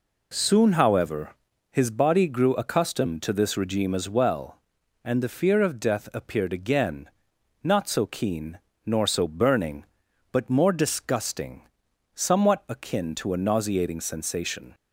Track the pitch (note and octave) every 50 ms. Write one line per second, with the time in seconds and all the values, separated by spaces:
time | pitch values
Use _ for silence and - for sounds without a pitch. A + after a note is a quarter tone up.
0 | _ _ _ _ _ _ - - - - G3+ G#3+ A3+ A3 F3+ D#3 C#3 A2+ G2+ F#2
1 | F2 D#2 D#2 D2+ D2+ - - _ _ _ _ _ _ _ _ C#3+ C3 A#2 A2 A2+
2 | C#3 D3+ E3+ G3 F#3+ D#3+ B2 A#2+ B2+ C3 C3 - A2+ - - F3 E3+ - - -
3 | - F2 E2 D#2+ - - G#2 G2 G#2 G2+ - G#2 G2 F#2 F#2+ G2+ G2 F#2+ F#2+ F#2+
4 | F2+ F#2+ G2+ A#2+ B2+ A2+ E2 D2 B1+ - - _ _ _ _ _ _ _ _ _
5 | _ A#2+ A#2+ B2 B2 A#2+ - - E3+ F#3 G3+ G#3+ G#3 F#3 C#3+ A2+ - A#2 G#2 G#2
6 | - - - A2+ - - - A2+ F#2+ F2 F#2 F2 F#2 A2 C#3 C#3+ B2 F2 D2 C#2+
7 | C#2+ - _ _ _ _ _ _ _ _ _ _ - D#3 G3+ G3+ - - - C3+
8 | G#2+ - - - - G2+ F2 D#2 D#2 D#2 E2+ - _ _ _ _ _ A2 A2 A2
9 | G#2+ - - - F2+ D#2+ D#2 E2+ A2+ C3+ C3+ A2+ F2 D#2 C#2+ D2 - _ _ _
10 | _ _ _ _ _ _ - B2+ - - B2+ C3+ E3 G3 F#3 D#3 D#3 - - -
11 | _ - C3 A2 - - - - D2 C2 B1+ - _ _ _ _ _ _ _ _
12 | _ _ _ - - - F3+ G3 G3+ G3+ G3+ - _ - A#2 _ - - - G#2
13 | E2+ D#2+ D#2+ - - G2+ F2+ F2+ F#2+ G#2 G#2+ A2 G#2 G#2 G2+ F#2 F2+ D#2+ E2 E2
14 | - - F2 D#2+ D#2 - - F2 E2+ - - - C2 B1 - _ _ _